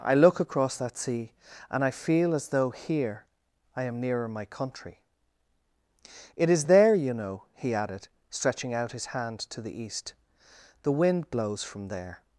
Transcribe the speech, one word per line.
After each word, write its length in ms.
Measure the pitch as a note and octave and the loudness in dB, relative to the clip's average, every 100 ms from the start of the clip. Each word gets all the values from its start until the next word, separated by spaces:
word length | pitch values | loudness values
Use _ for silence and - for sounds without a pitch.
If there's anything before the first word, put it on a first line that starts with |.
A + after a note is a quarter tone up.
I 120 | - | 4
look 240 | C#3 F3 F3 | 8 8 6
across 380 | - C#3+ C3+ - | -2 0 0 -2
that 200 | B2 - | -8 -6
sea, 360 | - A#2 A2+ _ - - - | -6 -4 -6 _ -20 -20 -6
and 140 | C3 | 0
I 80 | C3+ | 0
feel 420 | - - E3 E3+ | -2 0 2 4
as 140 | D#3 - | 0 0
though 240 | C3+ C3 | 0 0
here, 540 | - - D#3 A#2+ G#2 _ _ _ _ _ | -4 -4 -2 -2 -4 _ _ _ _ _
I 80 | - | -6
am 180 | B2+ A#2+ | -6 -4
nearer 260 | B2+ B2 A#2 | -2 -2 -2
my 180 | A2 | -6
country. 560 | G#2 - C3+ - F2 - _ _ _ _ _ _ _ _ _ _ - - - | -10 -6 -6 -6 -16 -18 _ _ _ _ _ _ _ _ _ _ -20 -20 -18
It 140 | - E3 | 0 4
is 160 | F3 | 4
there, 320 | D3 F#3+ A3 G#3 | 8 8 8 6
you 160 | C3+ | 2
know,' 320 | A#2 G2+ G2 - | -2 -6 -8 -14
he 200 | _ C3 | _ -2
added, 340 | A2 G#2 F#2+ - _ _ | -2 -2 -8 -14 _ _
stretching 440 | - C3+ - B2+ | -2 -2 -2 -6
out 180 | A#2 A#2+ | -4 -4
his 160 | A#2+ - | -8 -8
hand 320 | C3 A#2 A2 | -6 -6 -8
to 200 | - - | -12 -10
the 180 | A2 - | -10 -10
East, 360 | A2+ - - _ _ _ - - - _ | -10 -10 -14 _ _ _ -20 -20 -20 _
'the 80 | D3+ | -2
wind 380 | C#3+ F3+ F3+ D#3 | 2 2 2 -2
blows 340 | A#2+ G#2+ G#2 | -4 -4 -6
from 260 | - G#2 G2 | -8 -10 -10
there. 320 | G2 F2+ E2+ _ | -8 -10 -16 _